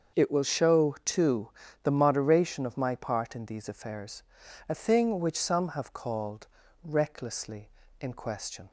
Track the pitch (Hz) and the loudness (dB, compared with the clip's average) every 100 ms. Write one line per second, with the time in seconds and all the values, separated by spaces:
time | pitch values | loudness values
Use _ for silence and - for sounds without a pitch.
0 | _ - 143 143 139 - 165 165 151 139 | _ 0 2 2 0 2 6 6 4 0
1 | - - 160 120 104 - - - 143 143 | -4 2 2 2 -4 -16 -20 -4 0 4
2 | 147 139 139 165 175 - 127 139 127 123 | 4 4 6 4 4 -4 -6 -2 -2 -4
3 | - 117 117 120 110 110 104 104 117 107 | -2 -2 -2 -10 -10 -10 -10 -10 -10 -10
4 | 101 - _ _ - - - 160 - 226 | -10 -16 _ _ -20 -20 -8 -6 2 2
5 | 233 190 170 - - 175 180 147 123 - | 2 0 -2 -2 0 0 0 -6 -10 -8
6 | 123 110 104 107 - _ _ _ 165 151 | -4 -4 -4 -10 -18 _ _ _ -2 0
7 | 151 - 120 - - 107 104 - - - | 0 -4 -10 -8 -10 -12 -14 -20 -20 -12
8 | 131 120 - 104 - - 95 | -12 -8 -8 -8 -10 -14 -16